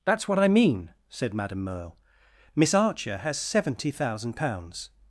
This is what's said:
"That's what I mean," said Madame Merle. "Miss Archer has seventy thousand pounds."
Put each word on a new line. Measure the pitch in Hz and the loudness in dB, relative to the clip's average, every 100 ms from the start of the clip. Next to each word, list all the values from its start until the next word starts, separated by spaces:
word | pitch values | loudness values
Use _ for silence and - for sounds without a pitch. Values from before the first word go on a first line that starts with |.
"That's | - - - | 0 0 2
what | 196 | 4
I | 196 | 6
mean," | 214 220 101 85 _ _ | 6 6 2 -6 _ _
said | - 120 | -4 -4
Madame | 104 101 98 | -2 -4 -4
Merle. | 95 90 85 - _ _ _ _ _ | -4 -6 -10 -16 _ _ _ _ _
"Miss | - 156 | 2 4
Archer | 196 220 - 110 98 | 4 2 -2 -8 -6
has | 151 143 | -4 -6
seventy | - 214 165 123 147 | -2 0 0 -4 -6
thousand | - 135 107 117 | -4 -4 -4 -6
pounds." | 110 147 98 85 - - _ _ | -4 -4 -4 -10 -14 -16 _ _